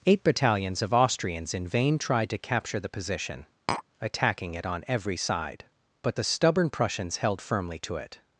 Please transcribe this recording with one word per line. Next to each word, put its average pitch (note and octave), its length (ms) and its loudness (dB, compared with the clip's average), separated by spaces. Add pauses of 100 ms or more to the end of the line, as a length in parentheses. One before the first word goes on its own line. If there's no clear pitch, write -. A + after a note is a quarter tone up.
Eight G3+ 160 6
battalions G#2 580 4
of G#2+ 140 0
Austrians F2+ 580 2
in F2+ 140 -4
vain C3+ 320 2
tried A2+ 320 0
to G#2+ 80 -2
capture - 400 -2
the F2+ 100 -6
position, E2 560 -6 (540)
attacking G#2+ 540 0
it F2 140 -6
on F2 200 -4
every G2+ 300 -2
side; D#2 480 -4 (380)
but A#2 140 0
the A2+ 80 -2
stubborn E3 440 2
Prussians G2 480 -2
held G#2 240 0
firmly F2 380 -2
to - 180 -6
it. - 240 -10 (200)